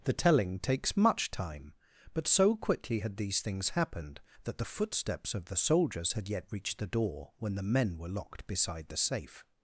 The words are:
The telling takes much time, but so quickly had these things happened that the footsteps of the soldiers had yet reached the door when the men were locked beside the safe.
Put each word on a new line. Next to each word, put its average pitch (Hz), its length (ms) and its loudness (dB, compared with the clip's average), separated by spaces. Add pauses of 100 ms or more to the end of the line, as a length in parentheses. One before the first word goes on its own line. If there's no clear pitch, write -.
The 123 100 0
telling 101 460 4
takes - 380 0
much 214 340 4
time, 82 420 -8 (400)
but 156 140 -2
so 202 280 6
quickly 139 440 0
had 101 180 -4
these 101 240 -2
things 95 280 -2
happened 80 500 -2 (240)
that - 140 -4
the 120 80 0
footsteps - 680 -4
of 90 120 -4
the 95 100 -10
soldiers 147 580 2
had 101 160 -4
yet 101 200 -4
reached - 300 -6
the 104 80 -2
door 87 500 -2
when 104 180 -2
the 95 80 -2
men 107 340 2
were 82 120 -6
locked - 380 -6
beside 82 420 -2
the 76 80 -8
safe. - 500 -4 (180)